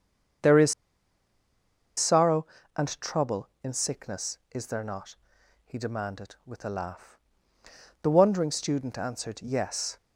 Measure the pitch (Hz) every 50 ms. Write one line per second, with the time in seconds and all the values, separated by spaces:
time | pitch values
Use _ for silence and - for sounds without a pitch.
0 | _ _ _ _ _ _ _ _ - 147 147 151 151 143 - _ _ _ _ _
1 | _ _ _ _ _ _ _ _ _ _ _ _ _ _ _ _ _ _ _ -
2 | - - 170 160 165 170 160 160 160 _ - - _ _ _ - 147 143 - _
3 | - - - 160 143 123 110 98 - _ _ _ - 131 127 - - - 135 -
4 | - - 104 - - - - _ _ _ - 127 113 - 120 110 107 107 98 95
5 | - - - _ _ _ _ _ _ _ _ _ _ _ - 117 120 110 117 110
6 | 104 101 98 92 101 - - _ _ 131 120 - - 107 101 95 90 90 90 -
7 | - - - _ _ _ _ _ _ _ _ _ _ - - - - - _ _
8 | - 151 151 170 196 214 202 185 165 151 - - - - 147 139 135 127 - -
9 | 95 123 117 - - 113 104 - 95 123 131 123 101 - - - - - - _
10 | _ _ _